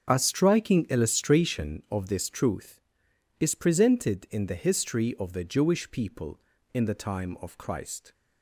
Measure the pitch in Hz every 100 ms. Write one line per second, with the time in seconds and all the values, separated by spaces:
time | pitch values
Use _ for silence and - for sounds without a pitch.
0 | - 135 - - 190 220 - 185 - 127
1 | 117 - - 151 170 - 76 78 _ 107
2 | 95 98 - - 131 95 - - _ _
3 | _ _ _ _ 160 - 175 170 233 240
4 | 131 95 - 110 92 90 175 190 - 117
5 | 113 - 92 90 85 135 156 175 - -
6 | 107 - 78 - _ _ _ 127 110 104
7 | 107 95 90 87 87 - - 78 - -
8 | - _ _ _